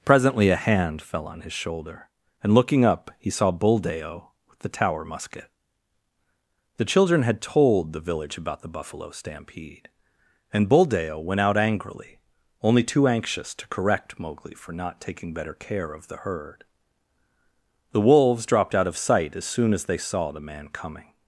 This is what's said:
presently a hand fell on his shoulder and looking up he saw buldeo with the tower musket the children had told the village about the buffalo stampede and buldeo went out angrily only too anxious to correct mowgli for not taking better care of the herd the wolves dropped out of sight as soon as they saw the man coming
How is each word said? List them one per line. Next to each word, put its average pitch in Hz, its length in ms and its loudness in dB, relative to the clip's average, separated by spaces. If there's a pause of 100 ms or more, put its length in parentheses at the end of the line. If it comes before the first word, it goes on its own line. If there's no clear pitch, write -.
presently 127 460 6
a 92 60 4
hand 87 460 0
fell 78 260 -8
on 80 140 -14
his 80 120 -14
shoulder 82 560 -10 (320)
and 104 140 4
looking 127 280 6
up 101 360 2
he - 100 -6
saw 98 220 0
buldeo 85 800 -2 (180)
with - 100 -20
the - 100 -8
tower 80 360 -2
musket - 440 -14 (1300)
the - 80 0
children 170 380 4
had 117 180 0
told 104 500 2
the 82 80 -8
village 78 380 -6
about 78 240 -8
the - 80 -14
buffalo 82 420 -12
stampede - 760 -16 (640)
and 104 160 2
buldeo 82 500 4
went 92 220 -2
out 101 160 4
angrily - 600 -4 (460)
only 117 200 4
too 139 260 2
anxious - 460 -4
to - 120 -18
correct - 520 -2
mowgli 78 360 -12
for - 160 -18
not 87 300 -8
taking 87 320 -10
better 78 200 -8
care 87 400 -8
of 78 140 -18
the 80 100 -14
herd 78 460 -10 (1300)
the 110 100 2
wolves 123 440 6
dropped 104 280 2
out 95 140 2
of 85 100 -6
sight 85 380 0
as 95 80 -8
soon 113 300 0
as 92 100 -2
they 90 140 -4
saw 82 340 -4
the 76 80 -12
man 73 300 -14
coming - 440 -14 (140)